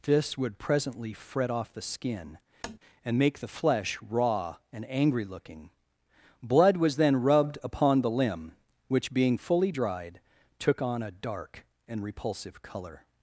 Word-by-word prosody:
This 145 0 +2
would 125 -7 -4
presently 135 -6 -2
fret 125 +4 -4
off 115 -2 -4
the 110 - -11
skin, 90 - -7 0.7
and 120 0 0
make 140 +1 +3
the - - -9
flesh - - 0
raw 115 0 -1
and 110 +2 -10
angry 130 -3 +2
looking; 85 -5 -15 0.7
blood 170 +11 +7
was 160 -4 +1
then 150 -4 +5
rubbed 145 +3 +4
upon 135 -2 +3
the 120 - 0
limb, 105 -10 -2 0.4
which, 130 0 0
being 130 -2 +3
fully 185 +2 +1
dried, 90 - -5 0.4
took 145 -1 +1
on 120 -2 -3
a 105 - -9
dark 90 - -10 0.2
and 110 -3 -7
repulsive 105 0 -8
colour. - - -13
125 Hz, 150 wpm, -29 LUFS, 110-145 Hz, 0.7 s, blood